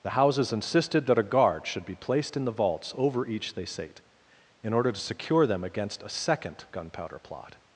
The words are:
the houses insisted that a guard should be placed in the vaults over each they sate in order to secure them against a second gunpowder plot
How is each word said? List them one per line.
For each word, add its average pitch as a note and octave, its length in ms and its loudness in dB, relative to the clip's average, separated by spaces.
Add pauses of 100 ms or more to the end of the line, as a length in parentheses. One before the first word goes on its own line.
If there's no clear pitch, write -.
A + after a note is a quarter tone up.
the F#2+ 80 -4
houses C3 440 4
insisted D3 540 2
that A#2+ 100 6
a A2+ 60 4
guard G2 420 4
should - 180 -6
be F#2 120 -8
placed C#3 420 -2
in C3+ 80 -2
the A#2 60 0
vaults G2 440 0
over C3 300 2
each A2 280 -6
they F#2 120 -6
sate - 340 -10 (640)
in A2 80 -2
order A#2+ 200 4
to G2 100 -8
secure - 480 2
them F#2 180 0
against G#2 380 -6
a - 60 -12
second - 640 -4
gunpowder E2 480 -10
plot - 380 -16 (180)